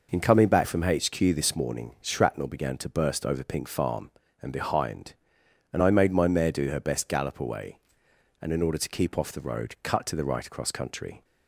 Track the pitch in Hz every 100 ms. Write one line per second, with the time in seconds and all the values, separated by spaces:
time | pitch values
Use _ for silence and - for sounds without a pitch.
0 | _ 90 - 110 107 95 73 85 87 80
1 | - - 92 76 - 80 62 58 58 -
2 | - - - - 67 - 69 65 - 82
3 | 76 - - 67 67 73 64 - 67 55
4 | 50 _ _ _ - 69 - 78 62 50
5 | 50 - _ _ _ _ _ 85 92 101
6 | 98 92 87 87 82 71 69 71 73 67
7 | - 71 69 - 62 53 50 - _ _
8 | _ _ _ _ 78 82 82 78 - -
9 | 87 - 73 76 67 57 57 - - -
10 | - 78 69 62 - - 64 - 64 -
11 | 50 - _ _